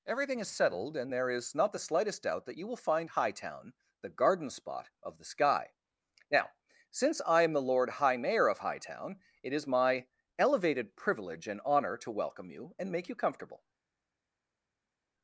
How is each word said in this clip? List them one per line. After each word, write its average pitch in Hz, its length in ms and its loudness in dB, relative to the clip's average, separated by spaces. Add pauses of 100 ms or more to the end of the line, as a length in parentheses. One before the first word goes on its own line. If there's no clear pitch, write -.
Everything 262 340 -2
is 202 80 -6
settled 135 500 0
and 131 160 -4
there 127 180 0
is 123 240 -4
not 202 200 2
the 180 60 -8
slightest - 440 -2
doubt 90 220 -2
that 127 120 -10
you 175 80 -8
will 233 120 -8
find 165 320 0
Hightown 104 680 -4 (300)
the 98 80 -8
Garden 147 400 2
Spot - 380 -10 (140)
of 87 140 -10
the - 80 -20
Sky. 139 480 2 (580)
Now, 139 200 4 (400)
since - 360 0
I 170 160 6
am 160 120 4
the 139 80 2
Lord 127 260 2
High 127 300 2
Mayor 170 280 2
of 101 120 2
Hightown, 78 580 -6 (260)
it 131 120 -4
is 139 120 -4
my 127 400 2 (300)
elevated 175 600 2
privilege 92 500 -4
and 104 180 -6
honor 123 340 2
to - 120 -8
welcome 90 400 -4
you 127 280 -14
and 185 140 -6
make 180 160 -4
you 254 60 -8
comfortable. - 500 -6 (1600)